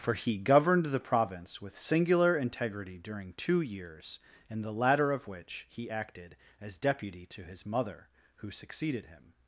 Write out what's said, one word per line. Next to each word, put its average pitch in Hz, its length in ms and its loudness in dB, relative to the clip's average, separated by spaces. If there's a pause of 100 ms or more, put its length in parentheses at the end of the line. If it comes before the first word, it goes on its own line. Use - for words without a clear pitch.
For 117 140 2
he 107 240 0
governed 151 480 6
the 135 120 0
province 95 640 0
with 101 160 -12
singular 175 580 4
integrity 101 640 -4
during 95 360 -8
two 175 280 0
years, 92 560 -8 (300)
in 110 140 -4
the 107 100 -4
latter 139 400 4
of 131 160 -4
which - 400 -12
he 117 240 -8
acted 90 460 -8 (240)
as 104 180 -10
deputy 98 480 -2
to - 160 -14
his 90 240 -12
mother, 104 400 -2 (300)
who 101 160 -10
succeeded 131 540 -6
him. 82 260 -20 (160)